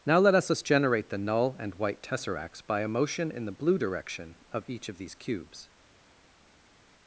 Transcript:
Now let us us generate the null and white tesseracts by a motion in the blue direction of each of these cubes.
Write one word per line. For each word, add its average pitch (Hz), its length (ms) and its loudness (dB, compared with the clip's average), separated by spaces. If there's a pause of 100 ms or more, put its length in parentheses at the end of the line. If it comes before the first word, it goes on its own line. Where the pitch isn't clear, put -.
Now 151 140 6
let 196 160 8
us 185 160 4
us - 140 0
generate 135 460 4
the 101 100 -4
null 117 380 0
and 107 160 -8
white 101 280 -2
tesseracts 85 600 -6
by 104 180 -2
a 110 60 -2
motion 143 440 -2
in 117 140 -8
the 101 60 -6
blue 165 280 0
direction 87 580 -6 (160)
of 110 160 -6
each 117 220 -10
of 92 80 -12
these 90 160 -12
cubes. - 560 -8 (1400)